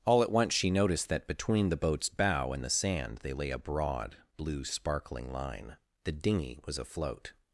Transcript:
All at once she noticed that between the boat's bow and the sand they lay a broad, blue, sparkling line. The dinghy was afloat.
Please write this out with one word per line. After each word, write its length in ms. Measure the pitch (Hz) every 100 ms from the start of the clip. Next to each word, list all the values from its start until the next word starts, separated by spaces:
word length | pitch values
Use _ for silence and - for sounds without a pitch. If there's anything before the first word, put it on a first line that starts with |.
All 180 | - 120
at 80 | 117
once 220 | 113 113
she 180 | - 92
noticed 380 | 95 101 82 -
that 180 | 78 -
between 420 | - - 107 98
the 80 | 82
boat's 320 | 82 76 -
bow 440 | - 98 76 65
and 120 | 67
the 60 | 62
sand 500 | - 98 85 60 57
they 140 | 69
lay 160 | 67 71
a 80 | 64
broad, 580 | - 73 73 64 52 - _ -
blue, 260 | 78 71
sparkling 680 | 65 - 76 73 - 62 64
line. 440 | 65 67 52 57 - _ _
The 80 | -
dinghy 460 | 76 104 104 64 64 -
was 120 | 69
afloat. 560 | - - 73 - - _ _